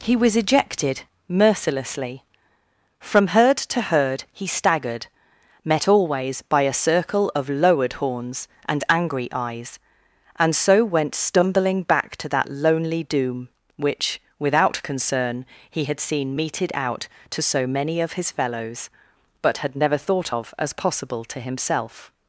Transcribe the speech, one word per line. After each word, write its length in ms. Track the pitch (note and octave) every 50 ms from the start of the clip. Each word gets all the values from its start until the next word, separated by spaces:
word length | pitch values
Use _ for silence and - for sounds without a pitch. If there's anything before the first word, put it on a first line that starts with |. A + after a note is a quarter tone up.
| -
He 120 | A3 B3
was 200 | A#3 A#3+ A#3 G3+
ejected 680 | A#3 G#3+ - C4 C#4 - - - - - C#3 C3 - - _ _ _ _ -
mercilessly. 920 | F3 F#3 G#3 A3 G3+ - - - C#3 C3+ C3 - - D3 C3 B2 C3 C3 _ _ _ _ _ _ _ _ _ _ _ _ _ _ _ _
From 280 | - - - G#3 G3+
herd 300 | E3+ F3 A3 A#3 B3+ C#4
to 240 | - - _ - B3+
herd 420 | G3+ - E3+ D3+ C#3 C3 C3 C#3 - _
he 160 | _ - G3
staggered, 580 | F3+ - - - F#3+ E3 D3+ C#3 A#2+ A#2 A#2 - - _ _ _ _ _ _ _ _ _ _ _
met 240 | D#3 D#3 D#3 -
always 540 | F#3+ G3+ G#3 F#3 D#3 C#3+ C3+ C3 C3 C3 -
by 220 | - _ D#3 C#3+ C#3
a 100 | C#3 C3
circle 580 | - - D#3+ D#3+ F3+ E3 - - G3+ G3+ F#3 -
of 160 | D3 C3 C#3
lowered 420 | C#3+ C#3 E3 F3+ F3 C#3 B2+ B2 -
horns 540 | - D3 C3+ B2 B2 A#2+ B2 B2+ - - _ _ _ _
and 160 | - D3+ C#3+ - -
angry 400 | E3 E3+ F3 D#3+ C#3 C3 B2 -
eyes, 460 | - C3 B2 A#2+ A#2 A#2 A#2+ - - - _ _ _ _ _ _ _ _ _ _ _
and 180 | - E3 D#3+ D3+
so 280 | - - - F#3+ G#3 A#3
went 300 | G#3 E3+ D#3+ D#3 D3 -
stumbling 680 | - - - - F#3+ F3 F#3+ F3+ F#3+ F#3+ F#3+ F#3+ F#3+ F3
back 320 | - E3 C#3+ - - -
to 140 | - - C#3+
that 200 | D#3 C3+ - -
lonely 540 | C#3 C#3 D3 D#3+ D#3+ D#3+ E3 D#3+ D#3+ E3 D#3+
doom 460 | _ D#3 C#3+ C3 B2+ B2 B2 B2 B2 _ _ _ _ _
which, 440 | - C#3+ C#3+ - _ - - - - _ _ _ _
without 420 | D3 C#3+ C3+ D#3 D#3+ - - -
concern, 640 | - - C#3 C3 - - C#3 C3 B2+ A#2+ A#2+ B2 B2+ _ - - - _
he 160 | - E3
had 160 | D3 C#3 D3 C#3
seen 380 | - - D#3 D3 C3+ C3+ C3+
meted 360 | D3 D#3+ D#3 - - F#3 E3+ -
out 320 | C#3+ C3+ B2 A#2 - - - _ - - _
to 100 | - -
so 240 | D3+ - - C#3 B2+
many 340 | B2+ C3 C3+ C#3+ D#3 E3 E3+
of 140 | E3 D#3+ -
his 160 | - F3 -
fellows, 640 | - - C3+ A#2+ A#2+ A#2 A2+ A2+ A#2 - - - _ _ _ _ _ _ _ _ _ _
but 160 | - D3 A2+
had 180 | - - C#3 C3
never 220 | C#3 D3+ C#3+ D3
thought 340 | C#3 - - F#3+ F#3 E3+ -
of 240 | A#2+ A#2 A2+ - - -
as 140 | - C#3
possible 500 | - - - F#3 - - - B2+ B2+ A2+
to 160 | A2+ - - C3+
himself. 720 | A2+ B2+ C3 C3 - - E3 C3 A2+ A2+ - - - - _ _ _